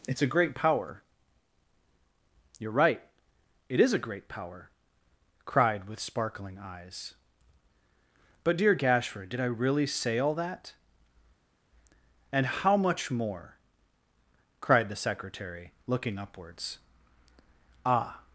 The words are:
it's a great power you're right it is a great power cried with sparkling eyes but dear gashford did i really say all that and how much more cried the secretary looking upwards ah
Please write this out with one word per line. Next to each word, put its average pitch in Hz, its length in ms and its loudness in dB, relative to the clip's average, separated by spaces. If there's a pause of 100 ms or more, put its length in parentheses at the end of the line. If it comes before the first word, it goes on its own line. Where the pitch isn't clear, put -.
it's - 140 -2
a 147 60 4
great 151 280 2
power 110 480 0 (1600)
you're 107 120 -6
right 139 300 4 (680)
it 127 100 0
is 147 140 6
a 131 60 0
great 104 280 -8
power 90 420 -12 (760)
cried 107 420 4
with 107 120 -12
sparkling 101 600 -6
eyes 92 540 -14 (1300)
but 170 140 2
dear 202 180 4
gashford 123 540 0
did 123 100 -4
i 127 60 0
really 127 400 0
say 120 340 -2
all 147 160 0
that 175 380 -8 (1600)
and 135 140 2
how 196 300 2
much 185 340 0
more 104 460 -4 (1040)
cried 117 280 6
the 101 60 -6
secretary 95 800 -8 (140)
looking 123 300 -2
upwards 90 640 -12 (1040)
ah 123 360 0 (140)